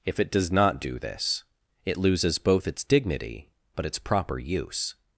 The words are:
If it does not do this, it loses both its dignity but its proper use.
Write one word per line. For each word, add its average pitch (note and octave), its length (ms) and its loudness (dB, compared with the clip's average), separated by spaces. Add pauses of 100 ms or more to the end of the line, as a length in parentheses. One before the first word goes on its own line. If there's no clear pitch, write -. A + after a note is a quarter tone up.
If F2+ 140 -2
it G2+ 120 0
does F#2 200 2
not F#2+ 280 4
do B1 200 -6
this, - 440 -6 (420)
it F#2+ 120 -2
loses F#2 400 2
both F#2+ 300 2
its - 160 -8
dignity B1+ 680 0 (260)
but D#2+ 100 -4
its D#2 140 -6
proper F#2 380 -2
use. C2+ 580 -6 (220)